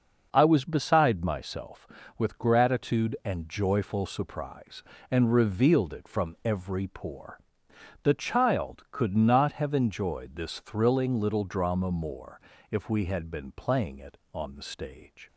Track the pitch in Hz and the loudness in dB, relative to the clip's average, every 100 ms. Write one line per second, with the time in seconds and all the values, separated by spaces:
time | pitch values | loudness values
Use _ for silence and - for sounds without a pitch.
0 | _ _ _ 135 160 156 131 151 - 160 | _ _ _ 4 6 6 4 -4 4 4
1 | 147 95 87 71 - - 58 - _ - | 4 2 -2 -4 -6 -12 -12 -18 _ -20
2 | - - 110 - 120 117 123 123 - 113 | -20 -4 -4 0 2 4 4 0 0 0
3 | 113 120 107 90 82 - 95 101 - 104 | 0 -4 -6 -6 -6 -2 2 0 0 -4
4 | 95 - 98 - 69 69 - - - - | -6 -6 -8 -8 -10 -14 -20 -20 -20 -20
5 | - 127 117 120 110 92 135 156 85 67 | -2 2 4 4 4 4 4 4 0 -8
6 | - - 87 82 117 101 90 95 98 - | -6 -4 -4 -4 -4 -4 -4 -4 -6 -8
7 | 82 71 - - _ _ _ - - - | -10 -10 -16 -20 _ _ _ -20 -20 -4
8 | - 143 - 240 247 123 69 69 _ - | 0 0 0 0 2 0 -2 -10 _ -4
9 | 110 104 113 127 143 - 147 143 120 95 | 0 4 4 4 4 0 -2 0 0 -2
10 | 95 69 64 71 82 - - 104 117 131 | -4 -4 -10 -10 -8 -10 -8 0 2 2
11 | 127 120 104 107 95 98 87 92 92 85 | 0 0 0 0 -2 -2 0 0 0 -2
12 | 78 65 64 - - - _ 107 - 110 | -4 -8 -14 -20 -20 -20 _ -6 -2 -2
13 | 90 92 82 80 67 - - 135 85 67 | 0 -4 -6 -10 -10 -8 -2 -2 -2 -8
14 | 69 _ _ 82 71 71 - - 65 67 | -16 _ _ -8 -8 -10 -16 -12 -12 -12
15 | - _ - | -20 _ -20